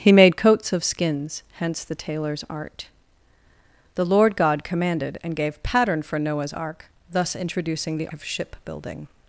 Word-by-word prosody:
"He 205 Hz, -, +8 dB
made 190 Hz, -3 st, +11 dB
coats 220 Hz, -1 st, +4 dB
of 175 Hz, -2 st, 0 dB
skins," 155 Hz, -4 st, -2 dB
hence 165 Hz, -2 st, -4 dB
the -, -, -7 dB
tailor's 155 Hz, -1 st, -5 dB
art. 155 Hz, -1 st, -10 dB, 1.0 s
The 180 Hz, -, 0 dB
Lord 205 Hz, +3 st, +5 dB
God 150 Hz, -5 st, +2 dB
commanded 175 Hz, -4 st, -2 dB
and 165 Hz, -1 st, -5 dB
gave 150 Hz, -1 st, -3 dB
pattern 220 Hz, -11 st, +2 dB
for 155 Hz, +1 st, -5 dB
Noah's 150 Hz, -1 st, -3 dB
Ark, 160 Hz, -1 st, -9 dB, 0.3 s
thus 180 Hz, -1 st, 0 dB
introducing 165 Hz, -3 st, -4 dB
the 160 Hz, -, -5 dB
of 155 Hz, -2 st, -13 dB
shipbuilding. 75 Hz, -, -8 dB
160 Hz, 155 wpm, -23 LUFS, 150-180 Hz, 1.0 s, made